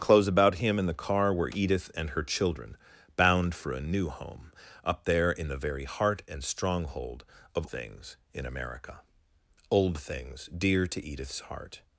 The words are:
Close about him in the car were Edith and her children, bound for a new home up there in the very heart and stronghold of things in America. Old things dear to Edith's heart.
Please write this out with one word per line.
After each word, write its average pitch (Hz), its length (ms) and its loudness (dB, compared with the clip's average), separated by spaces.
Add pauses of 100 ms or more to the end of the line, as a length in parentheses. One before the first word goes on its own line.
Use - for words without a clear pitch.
Close 107 260 8
about 98 280 6
him 104 240 0
in 95 80 0
the 82 80 -2
car 101 360 2
were 85 220 0
Edith 95 400 0
and 82 160 -4
her 78 140 -4
children, 73 520 -2 (400)
bound 90 380 4
for - 180 -8
a 65 80 -4
new 82 300 -2
home - 420 -12 (300)
up - 220 -4
there 85 260 2
in 78 200 -4
the 69 80 -4
very 69 260 -4
heart 104 420 -2
and 73 160 -10
stronghold 69 840 -4 (280)
of 85 120 -2
things 55 520 -12 (180)
in 64 100 -6
America. 62 560 -10 (680)
Old 95 260 4
things 65 580 -10
dear 92 320 4
to - 160 -6
Edith's 67 380 -8
heart. - 400 -12 (180)